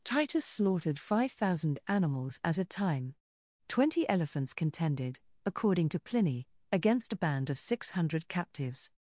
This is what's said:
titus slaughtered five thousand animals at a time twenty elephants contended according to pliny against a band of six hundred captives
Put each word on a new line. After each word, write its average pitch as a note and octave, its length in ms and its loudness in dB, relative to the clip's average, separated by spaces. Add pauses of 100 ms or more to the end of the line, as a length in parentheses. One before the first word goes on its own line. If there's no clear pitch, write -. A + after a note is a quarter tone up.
titus D4 420 0
slaughtered F#3 540 2
five A#3+ 320 0
thousand D#3+ 560 0
animals C#3 560 0
at E3 140 2
a F#3 80 0
time C#3+ 500 -2 (520)
twenty D#4 420 2
elephants D3+ 440 0
contended D3 680 -2 (260)
according F3+ 440 2
to - 100 -2
pliny D#3 480 0 (240)
against G#3+ 420 2
a G#3 60 -2
band C#3 320 0
of C#3 100 -2
six - 320 -2
hundred D#3+ 380 -2
captives C3+ 600 -6 (220)